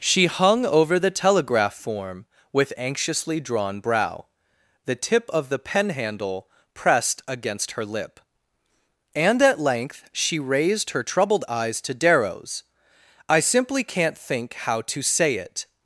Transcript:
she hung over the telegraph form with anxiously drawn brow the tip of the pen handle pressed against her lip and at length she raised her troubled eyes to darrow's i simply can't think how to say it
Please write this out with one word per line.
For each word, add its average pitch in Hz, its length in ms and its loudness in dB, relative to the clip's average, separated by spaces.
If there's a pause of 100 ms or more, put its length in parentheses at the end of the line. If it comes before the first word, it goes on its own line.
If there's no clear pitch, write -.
she 185 220 4
hung 202 400 2
over 160 320 4
the 185 140 2
telegraph 131 640 2
form 95 500 -8 (260)
with 139 240 2
anxiously 143 640 -4
drawn 104 400 -4
brow 101 460 -2 (600)
the 127 100 -2
tip 233 340 -2
of 147 200 -2
the 135 100 -2
pen 202 320 -2
handle 107 580 -6 (240)
pressed - 540 2
against 117 460 -6
her 113 120 -6
lip 104 340 -8 (960)
and 202 300 2
at 269 160 4
length 135 520 -2
she - 280 -2
raised 147 500 0
her 127 140 -4
troubled 202 440 2
eyes 113 340 -4
to - 120 -8
darrow's 123 720 2 (640)
i 160 120 6
simply 254 420 0
can't 165 340 -2
think 123 380 -6
how 113 260 -4
to 135 220 -8
say 151 320 2
it - 320 -10 (180)